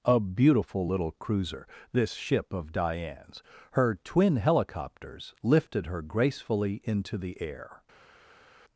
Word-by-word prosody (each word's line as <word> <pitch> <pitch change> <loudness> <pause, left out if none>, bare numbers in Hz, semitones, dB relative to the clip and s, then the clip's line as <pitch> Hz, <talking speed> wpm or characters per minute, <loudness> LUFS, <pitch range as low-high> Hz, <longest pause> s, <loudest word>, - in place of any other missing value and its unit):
A 125 0 +6
beautiful 105 - +3
little 90 -4 -1
cruiser, 95 0 -4 0.2
this - - +1
ship - - -2
of 80 -4 -6
Diane's; 85 -1 -5 0.3
her 120 -5 +3
twin 175 - +3
helicopters 110 - -1
lifted 120 - +2
her 85 -2 -6
gracefully 110 - -1
into 105 -1 -3
the 90 -1 -8
air. - - -10
100 Hz, 115 wpm, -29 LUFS, 90-120 Hz, 0.3 s, A